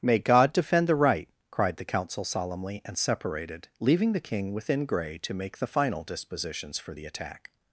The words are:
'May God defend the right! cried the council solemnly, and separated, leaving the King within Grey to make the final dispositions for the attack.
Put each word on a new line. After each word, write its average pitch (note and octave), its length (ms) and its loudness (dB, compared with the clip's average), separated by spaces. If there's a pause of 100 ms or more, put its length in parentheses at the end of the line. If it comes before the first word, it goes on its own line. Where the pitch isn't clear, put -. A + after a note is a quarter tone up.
'May A#2+ 140 6
God B2 340 6
defend E3+ 360 2
the E3 80 4
right! C3+ 340 2 (220)
cried F#2 260 0
the F#2 80 -8
council F#2 400 -4
solemnly, F#2 580 -6
and G2 140 -8
separated, E2 680 -4 (120)
leaving F3 340 4
the F#3 140 -4
King G2 240 -2
within C#3 360 -2
Grey E2 320 -2
to - 140 -6
make F#2+ 260 -6
the - 80 -2
final A#2 360 -2
dispositions E2 760 -8
for D#2+ 160 -12
the D#2 120 -12
attack. - 460 -12 (220)